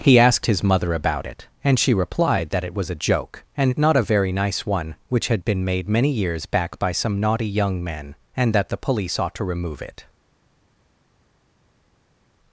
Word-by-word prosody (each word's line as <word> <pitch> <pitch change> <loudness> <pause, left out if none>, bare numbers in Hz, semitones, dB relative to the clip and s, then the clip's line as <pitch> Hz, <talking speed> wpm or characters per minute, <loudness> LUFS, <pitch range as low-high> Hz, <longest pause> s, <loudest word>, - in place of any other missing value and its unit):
He 135 -4 +9
asked 120 -3 +6
his 105 -5 +1
mother 95 -3 +2
about 80 -3 -2
it, - - -13 0.2
and 135 -2 +4
she 125 - +4
replied 90 - 0
that 90 -2 -1
it 90 -1 -7
was 95 -2 -4
a 90 - -4
joke, 75 - -2
and 130 -1 +2
not 150 -1 +4
a - - +5
very 100 -3 +1
nice 100 +1 -1
one, 80 -7 -3
which 120 -2 0
had 110 -7 0
been 95 -2 -1
made 90 +1 -2
many 115 +7 +2
years 90 - -2
back 85 -2 -2
by 95 -3 -1
some 100 +1 -1
naughty 110 +1 0
young 100 -3 -1
men, 75 -4 -8 0.2
and 125 -3 +1
that 100 -2 +2
the - - -4
police 105 - -2
ought - - -2
to - - -5
remove 85 -5 -5
it. - - -13
100 Hz, 190 wpm, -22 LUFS, 90-115 Hz, 0.2 s, He